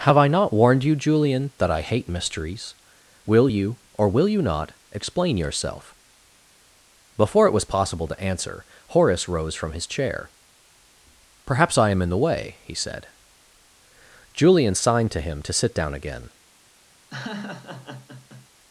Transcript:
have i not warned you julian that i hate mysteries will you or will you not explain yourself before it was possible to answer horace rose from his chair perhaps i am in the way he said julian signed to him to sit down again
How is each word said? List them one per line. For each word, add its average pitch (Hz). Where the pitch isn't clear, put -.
have 143
i 143
not 175
warned 123
you 151
julian 143
that 90
i 80
hate 113
mysteries 87
will 113
you 107
or 104
will 139
you 214
not 78
explain 165
yourself -
before 202
it 135
was 101
possible 92
to -
answer -
horace 139
rose 80
from 80
his 85
chair -
perhaps 139
i 110
am 95
in 87
the 95
way -
he -
said -
julian 151
signed 117
to 82
him 73
to -
sit -
down 76
again 71